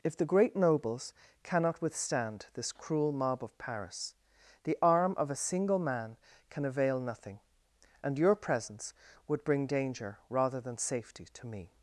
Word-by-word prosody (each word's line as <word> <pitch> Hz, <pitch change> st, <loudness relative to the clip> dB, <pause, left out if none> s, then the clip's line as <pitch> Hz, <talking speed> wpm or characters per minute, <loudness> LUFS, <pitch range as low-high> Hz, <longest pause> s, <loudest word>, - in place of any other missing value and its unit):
If 160 Hz, 0 st, -2 dB
the 175 Hz, -, +2 dB
great 195 Hz, +8 st, +5 dB
nobles 150 Hz, -10 st, +2 dB, 0.3 s
cannot 165 Hz, -1 st, +1 dB
withstand 115 Hz, -, -2 dB
this 120 Hz, -, -3 dB
cruel 150 Hz, -2 st, 0 dB
mob 130 Hz, -2 st, -1 dB
of 115 Hz, -, -12 dB
Paris, -, -, -7 dB, 0.5 s
the -, -, -1 dB
arm 170 Hz, +2 st, +6 dB
of 150 Hz, -, 0 dB
a 140 Hz, -, -3 dB
single 190 Hz, +7 st, +1 dB
man 120 Hz, -8 st, -3 dB, 0.3 s
can 145 Hz, -3 st, -4 dB
avail 135 Hz, -1 st, +1 dB
nothing, 110 Hz, -5 st, -8 dB, 0.6 s
and 140 Hz, 0 st, -2 dB
your 185 Hz, +7 st, +7 dB
presence 110 Hz, -, -3 dB, 0.3 s
would 150 Hz, 0 st, -1 dB
bring 140 Hz, -2 st, +2 dB
danger 130 Hz, -7 st, -3 dB
rather 130 Hz, +1 st, +1 dB
than 125 Hz, -1 st, -9 dB
safety 120 Hz, -1 st, -4 dB
to 125 Hz, -, -16 dB
me." 100 Hz, -7 st, -12 dB
135 Hz, 155 wpm, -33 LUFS, 120-165 Hz, 0.6 s, your